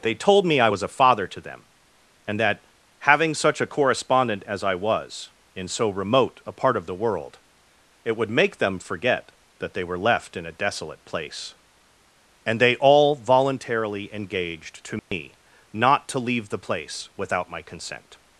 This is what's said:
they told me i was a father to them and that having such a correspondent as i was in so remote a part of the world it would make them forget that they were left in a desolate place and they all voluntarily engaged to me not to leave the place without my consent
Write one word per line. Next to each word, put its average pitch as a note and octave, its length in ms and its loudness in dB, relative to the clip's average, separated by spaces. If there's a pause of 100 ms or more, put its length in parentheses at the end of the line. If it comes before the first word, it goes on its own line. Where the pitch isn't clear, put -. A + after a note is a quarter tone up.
they A2+ 140 -2
told G3+ 300 4
me D#3 140 2
i A#2 100 6
was G2+ 160 0
a F#2+ 60 -4
father A#2+ 380 4
to - 140 -14
them C2+ 260 -18 (600)
and G#2+ 120 -4
that G#2 260 0 (360)
having D3 340 4
such D3 260 0
a A#2+ 60 0
correspondent B2+ 800 0
as G2+ 160 -6
i F#2+ 140 0
was F2+ 540 -4 (260)
in F#2 100 -8
so A2 240 -2
remote G2 560 0
a G#2 60 -12
part B2+ 240 0
of F2 100 -4
the F#2 80 -8
world F2+ 460 -4 (640)
it A2+ 120 -4
would G#2+ 140 -2
make E3+ 280 0
them F#2+ 200 0
forget G2 540 -4 (260)
that F2 160 -8
they G2 80 -4
were F2 160 -6
left G#2 380 -2
in E2+ 100 -10
a E2 60 -12
desolate F2 520 -8
place - 520 -12 (920)
and A2+ 140 -2
they A#2+ 160 6
all D3 400 6
voluntarily A#2 960 0
engaged F2+ 720 -8
to - 120 -10
me D#2+ 380 -8 (380)
not B2 380 2
to C3+ 100 -4
leave A#2 300 -4
the G#2 120 -8
place - 560 -8
without F#2 320 -4
my E2+ 140 -12
consent - 560 -16 (220)